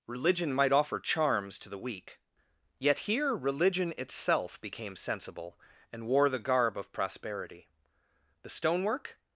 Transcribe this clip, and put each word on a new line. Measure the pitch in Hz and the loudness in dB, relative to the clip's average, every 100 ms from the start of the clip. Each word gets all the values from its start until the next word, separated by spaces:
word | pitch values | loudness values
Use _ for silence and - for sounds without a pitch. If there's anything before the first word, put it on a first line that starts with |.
| - | -8
Religion | 123 151 175 165 | 0 2 2 2
might | 135 139 | 4 6
offer | 139 147 110 | 6 4 -4
charms | - 165 151 113 98 - | 0 2 4 2 -2 -12
to | 104 | -10
the | 98 | -6
weak. | 120 92 - - _ _ _ _ _ _ | -6 -8 -12 -20 _ _ _ _ _ _
Yet | 135 143 | 2 2
here | - 233 294 | 0 0 0
religion | 202 131 139 185 180 175 - | 0 -2 2 2 2 -2 -4
itself | 131 - - 156 90 - | -8 -4 2 2 0 -10
became | 107 - 107 | -12 -8 -8
sensible, | 95 - 104 - 85 85 _ - - _ | -6 -4 -4 -6 -10 -10 _ -20 -20 _
and | 113 113 | -10 2
wore | 135 143 | 4 4
the | 127 | 2
garb | 107 127 117 101 | 2 2 2 0
of | 98 | -8
prosperity. | - 95 - 110 101 90 85 _ _ _ _ _ _ _ _ | -4 -4 -4 -6 -6 -8 -12 _ _ _ _ _ _ _ _
The | - | -12
stonework | - 160 180 196 262 - - _ | -2 0 2 0 -2 -8 -16 _